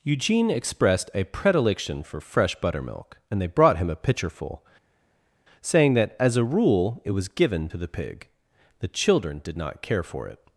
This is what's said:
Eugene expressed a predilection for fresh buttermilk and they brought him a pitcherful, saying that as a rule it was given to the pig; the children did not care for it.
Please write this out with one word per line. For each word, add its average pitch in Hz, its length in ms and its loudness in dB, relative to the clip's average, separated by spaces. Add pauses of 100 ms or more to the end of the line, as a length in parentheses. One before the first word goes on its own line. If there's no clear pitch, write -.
Eugene 214 460 0
expressed 117 640 0
a 98 120 0
predilection 113 760 0
for 78 180 -10
fresh - 360 0
buttermilk 65 640 -6 (100)
and 104 100 -2
they 90 60 -2
brought 127 320 4
him 87 120 -2
a 78 60 -4
pitcherful, - 680 -6 (960)
saying 147 320 4
that 113 260 2
as 123 160 2
a 120 80 4
rule 120 640 2
it 113 60 -4
was 95 180 -2
given 90 400 -2
to 82 100 -10
the 85 120 -8
pig; - 400 -10 (500)
the 113 100 -6
children 92 560 0
did 82 140 -8
not 80 260 -8
care 95 200 -2
for 58 260 -10
it. 52 100 -16 (180)